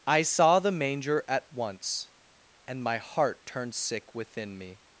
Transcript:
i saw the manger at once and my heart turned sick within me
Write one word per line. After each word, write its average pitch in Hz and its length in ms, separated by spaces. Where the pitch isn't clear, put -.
i 156 160
saw 170 360
the 196 120
manger 143 560
at 131 260
once 110 580
and 131 160
my 117 140
heart 120 480
turned 123 300
sick - 400
within 107 420
me 92 240